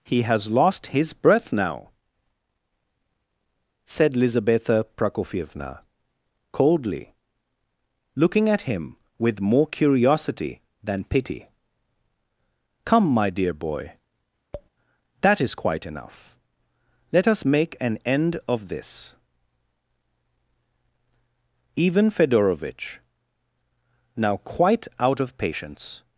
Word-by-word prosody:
"He 120 Hz, -1 st, 0 dB
has 110 Hz, -2 st, 0 dB
lost 160 Hz, -, +2 dB
his 150 Hz, +3 st, -1 dB
breath 225 Hz, +8 st, +3 dB
now!" 90 Hz, -9 st, -3 dB, 1.9 s
said 155 Hz, -3 st, +1 dB
Lizabetha 115 Hz, -2 st, +2 dB
Prokofievna -, -, -5 dB, 0.7 s
coldly, 135 Hz, -, 0 dB, 1.0 s
looking 195 Hz, +9 st, +3 dB
at 205 Hz, -1 st, +2 dB
him 80 Hz, -, -7 dB, 0.2 s
with 115 Hz, -3 st, -1 dB
more 120 Hz, +10 st, +3 dB
curiosity 145 Hz, 0 st, +1 dB, 0.2 s
than -, -, -5 dB
pity: -, -, -3 dB, 1.4 s
"Come, 230 Hz, -4 st, +4 dB
my 110 Hz, -8 st, +2 dB
dear 90 Hz, -1 st, -2 dB
boy, 75 Hz, 0 st, -8 dB, 1.3 s
that -, -, +4 dB
is -, -, 0 dB
quite -, -, -4 dB
enough, -, -, -15 dB, 0.8 s
let 180 Hz, +5 st, +4 dB
us 220 Hz, -7 st, +3 dB
make 150 Hz, +4 st, +1 dB
an 115 Hz, -4 st, -2 dB
end 160 Hz, +7 st, 0 dB
of 110 Hz, -6 st, -3 dB
this." -, -, -7 dB, 2.6 s
Ivan 190 Hz, +6 st, +3 dB
Fedorovitch, 110 Hz, -, 0 dB, 1.2 s
now 105 Hz, -3 st, 0 dB
quite 205 Hz, +6 st, +1 dB
out 135 Hz, +2 st, +1 dB
of 130 Hz, -1 st, -4 dB
patience 75 Hz, -2 st, -7 dB
125 Hz, 90 wpm, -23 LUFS, 110-165 Hz, 2.6 s, Come